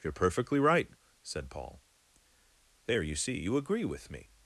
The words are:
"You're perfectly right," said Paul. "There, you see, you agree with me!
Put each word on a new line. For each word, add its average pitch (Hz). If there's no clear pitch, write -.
"You're -
perfectly 123
right," 151
said 69
Paul. -
"There, 113
you 76
see, -
you 95
agree 190
with 76
me! 57